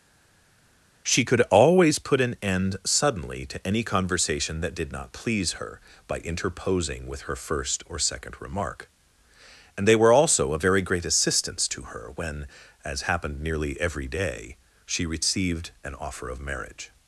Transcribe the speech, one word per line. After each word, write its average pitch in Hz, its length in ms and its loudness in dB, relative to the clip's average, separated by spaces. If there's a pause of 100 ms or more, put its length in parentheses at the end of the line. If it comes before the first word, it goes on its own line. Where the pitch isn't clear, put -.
(1040)
She 123 200 2
could 117 160 4
always 151 560 8
put 131 240 0
an 120 200 -2
end 95 440 0
suddenly 67 600 -2
to - 200 -12
any 110 180 0
conversation 82 760 -2
that 87 120 -4
did 82 160 -6
not 67 220 -12
please 107 420 -2
her, - 280 -12 (260)
by 69 120 -6
interposing 82 880 -4
with 69 160 -10
her - 140 -6
first - 500 -4
or - 120 -10
second - 420 -6
remark; 67 500 -8 (880)
and 98 100 0
they 113 100 8
were 113 180 8
also 123 400 4
a 78 40 -2
very 95 220 4
great 87 240 -2
assistance - 640 0
to - 140 -8
her - 320 -14
when, 73 320 -8 (400)
as 71 160 -6
happened 76 400 -4
nearly 76 360 -4
every 73 300 -4
day, 60 480 -6 (300)
she - 180 -4
received 82 680 -2 (120)
an 69 100 -10
offer 69 360 -10
of 65 100 -10
marriage. 69 500 -10 (180)